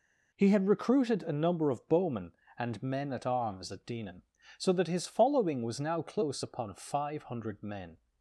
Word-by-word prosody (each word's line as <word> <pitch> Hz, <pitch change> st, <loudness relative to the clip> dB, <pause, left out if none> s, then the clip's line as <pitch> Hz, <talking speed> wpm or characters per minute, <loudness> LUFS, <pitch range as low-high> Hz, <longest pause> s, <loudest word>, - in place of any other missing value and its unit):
He 200 Hz, -1 st, +6 dB
had 200 Hz, -1 st, +5 dB
recruited 235 Hz, -1 st, +4 dB
a 165 Hz, -1 st, -4 dB
number 160 Hz, 0 st, +2 dB
of 125 Hz, -6 st, -3 dB
bowmen 125 Hz, -, +1 dB, 0.2 s
and 120 Hz, -4 st, -5 dB
men 135 Hz, +1 st, -3 dB
at 120 Hz, -, -6 dB
arms 110 Hz, -8 st, -2 dB
at 95 Hz, -, -13 dB
Dinan; 105 Hz, -7 st, -9 dB, 0.3 s
so 190 Hz, -, +3 dB
that 185 Hz, -1 st, +2 dB
his 175 Hz, 0 st, -1 dB
following 225 Hz, -, +4 dB
was 115 Hz, +2 st, -4 dB
now 160 Hz, +3 st, -1 dB
close 145 Hz, -4 st, -3 dB
upon 110 Hz, -6 st, -7 dB
five 145 Hz, +5 st, -4 dB
hundred 110 Hz, -4 st, -8 dB
men. 100 Hz, -6 st, -11 dB
140 Hz, 175 wpm, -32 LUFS, 115-175 Hz, 0.3 s, He